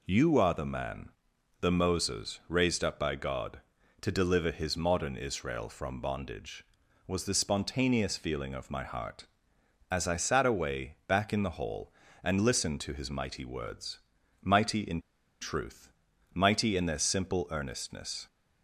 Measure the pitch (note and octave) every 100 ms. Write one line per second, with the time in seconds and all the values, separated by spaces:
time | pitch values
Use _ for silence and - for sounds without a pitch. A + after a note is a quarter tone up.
0 | - G2 E3 C3+ F#2 D#2+ C#2+ C2 A#1 G1+
1 | G1+ _ _ _ _ _ F2+ F2 F2 E2+
2 | - A1+ G#1+ - - E2+ F2 - E2 -
3 | C#2+ C#2 D2 C2 G#1 - _ _ _ _
4 | - F#2+ F2+ F2+ E2 D2+ D#2 D#2 E2+ F2
5 | D#2 A#1+ C2+ - C2+ A#1+ A1 - C#2 B1+
6 | C2+ C2+ C2+ G#1 - - - _ _ _
7 | - F#2+ - F#2+ - G2+ G2 B2+ C3 A#2+
8 | G2 - E2 D2 C2+ C2 - C#2 B1+ A#1+
9 | G#1+ - - _ _ _ _ _ _ F#2
10 | F2 E2+ - C3 B2+ G2+ D2+ C2+ C2 -
11 | - F#2+ G#2 G#2 G2 D#2+ A#1 G1+ G1+ _
12 | - - F2 F#2+ A2+ B2 E2+ C#2+ - C#2
13 | C#2 C#2 C2+ - B1 B1 A1+ - - -
14 | _ _ _ _ F#2 G2+ A2 A2 - E2
15 | - _ _ _ - D2+ G#1+ - - _
16 | _ _ _ E2+ G2 G#2+ A2+ F#2 E2+ D2+
17 | - G2 F2+ F#2 - D#2 C2+ A#1 - G1+
18 | - - - _ _ _